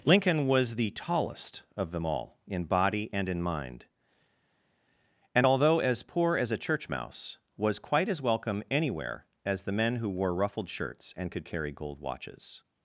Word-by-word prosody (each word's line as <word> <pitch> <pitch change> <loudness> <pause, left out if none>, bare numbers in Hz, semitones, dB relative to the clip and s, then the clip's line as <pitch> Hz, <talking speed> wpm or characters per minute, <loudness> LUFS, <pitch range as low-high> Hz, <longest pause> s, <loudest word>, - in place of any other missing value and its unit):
Lincoln 170 -3 +6
was 130 -4 +4
the 115 -3 +2
"tallest" - - -2 0.2
of 95 -4 -2
them 85 -2 -3
all - - -4
in 90 -3 -3
body 100 +5 +2
and 100 -2 -1
in 85 -1 -2
mind, 75 -8 -4 1.5
and 125 +1 +8
although 145 +5 +7
as 125 -4 +2
poor 170 0 +2
as 120 -2 +1
a 110 - +2
church - - -1
mouse, 60 -3 -4 0.2
was 105 0 +1
quite 150 +7 +2
as 180 -9 -1
welcome 115 -4 0
anywhere 145 -1 -1 0.2
as 100 0 -1
the 100 - -4
men 115 +4 +2
who 115 -4 -2
wore 95 -1 0
ruffled 100 0 -1
shirts - - -5
and 90 -1 -5
could 85 - -6
carry 80 -3 -4
gold 75 0 -9
watches. 65 -3 -7
100 Hz, 175 wpm, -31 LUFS, 85-130 Hz, 1.5 s, and